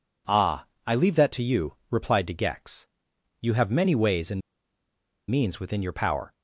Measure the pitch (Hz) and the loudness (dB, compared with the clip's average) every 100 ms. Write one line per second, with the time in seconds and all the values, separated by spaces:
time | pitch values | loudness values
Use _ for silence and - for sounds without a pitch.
0 | _ _ - 104 92 76 - _ - 120 | _ _ 2 4 4 0 -10 _ -2 2
1 | 185 160 143 - 123 120 76 _ _ 117 | 2 4 2 2 -2 0 -2 _ _ -4
2 | - 107 92 85 98 - - - - _ | 2 0 0 -4 -4 -4 -8 -8 -10 _
3 | _ _ _ _ 117 113 104 131 185 131 | _ _ _ _ -2 0 0 2 2 2
4 | 110 90 80 98 - _ _ _ _ _ | 2 0 -2 -8 -10 _ _ _ _ _
5 | _ _ - 135 110 - 90 104 92 - | _ _ -4 0 0 -4 -6 -4 -4 -2
6 | 98 73 - _ | -2 -2 -6 _